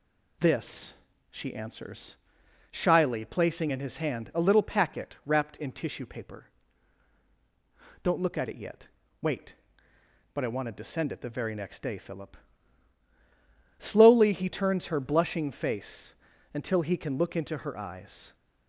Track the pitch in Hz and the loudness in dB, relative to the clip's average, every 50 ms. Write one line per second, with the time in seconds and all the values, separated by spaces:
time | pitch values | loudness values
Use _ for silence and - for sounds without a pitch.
0 | _ _ _ _ _ _ _ _ 170 165 143 113 - - - - - - - - | _ _ _ _ _ _ _ _ 2 2 2 2 -2 -8 -8 -8 -10 -12 -14 -20
1 | _ _ _ _ _ _ - - - 139 - 113 110 110 - - - - 101 - | _ _ _ _ _ _ -14 -8 -8 -6 -6 -6 -8 -8 -8 -10 -12 -12 -12 -12
2 | - - - _ _ _ _ _ _ _ _ _ _ _ - - - 185 165 165 | -14 -16 -18 _ _ _ _ _ _ _ _ _ _ _ -8 -2 4 6 6 6
3 | 156 131 120 110 110 - - 185 170 170 160 - 165 151 135 127 139 131 - - | 6 4 2 -2 -6 -4 0 2 2 2 2 0 -2 -2 0 -2 -4 -8 -6 -4
4 | 160 151 123 117 113 - - 170 170 185 202 220 196 - - 214 170 - - 117 | -4 -2 -2 -4 -6 -4 -2 2 4 6 6 6 4 4 2 2 0 2 0 -8
5 | - _ - - _ 139 151 151 143 - - - 151 131 - - - 151 - - | -8 _ -14 -16 _ 2 2 2 2 0 -8 -8 -8 -8 -6 -6 -8 -6 -6 -8
6 | 127 - - 123 117 - - 107 - _ _ _ _ _ _ _ _ _ _ _ | -10 -10 -10 -12 -12 -12 -16 -18 -18 _ _ _ _ _ _ _ _ _ _ _
7 | _ _ _ _ _ _ _ _ _ _ _ _ _ _ _ _ - - - - | _ _ _ _ _ _ _ _ _ _ _ _ _ _ _ _ -20 -20 -20 -2
8 | _ 180 180 156 180 175 - 160 131 - - 120 101 - - _ - - _ _ | _ 0 0 2 0 -2 0 -2 -4 -4 -6 -8 -10 -10 -10 _ -20 -20 _ _
9 | _ _ _ _ - 160 131 - - - - _ _ _ _ _ _ _ _ _ | _ _ _ _ -2 -2 -2 -2 -6 -20 -20 _ _ _ _ _ _ _ _ _
10 | _ _ _ _ _ _ _ 147 131 117 117 127 127 117 104 - 104 - - 165 | _ _ _ _ _ _ _ -4 -2 -2 -2 -4 -4 -6 -8 -8 -10 -6 -2 -2
11 | 160 131 - - - 123 113 131 117 110 110 107 101 - - - - 131 107 92 | -2 -2 -2 -6 -8 -6 -4 -4 -4 -2 -4 -6 -8 -8 -10 -8 -6 -6 -6 -6
12 | - - 98 98 98 - - - _ _ _ _ _ _ _ _ _ _ _ _ | -8 -12 -12 -12 -12 -16 -18 -20 _ _ _ _ _ _ _ _ _ _ _ _
13 | _ _ _ _ _ _ _ _ _ _ _ _ _ _ _ _ - - - 208 | _ _ _ _ _ _ _ _ _ _ _ _ _ _ _ _ -6 0 6 10
14 | 220 226 240 240 214 214 190 - 180 185 - - 196 190 190 185 - - 165 143 | 10 10 10 10 6 4 4 0 -2 -4 -2 -2 0 0 0 -2 -2 -2 -4 -4
15 | 131 123 147 160 170 - - 170 151 143 135 - - 139 117 101 - - - - | -2 2 2 2 2 2 -2 -4 -4 -4 -4 -4 -2 -2 -2 -4 -6 -10 -10 -10
16 | - - - _ _ _ _ _ _ _ - 147 - - 190 175 160 143 180 - | -12 -14 -18 _ _ _ _ _ _ _ -8 -8 -2 0 0 0 2 2 -2 -2
17 | - 156 135 135 175 170 - 170 160 - 160 135 - 151 - 98 104 90 90 92 | -2 -4 0 0 0 0 0 -6 -4 -4 -6 -6 -6 -8 -6 -6 -8 -8 -10 -12
18 | 101 - - - - - _ _ _ _ _ _ _ | -14 -14 -14 -16 -16 -16 _ _ _ _ _ _ _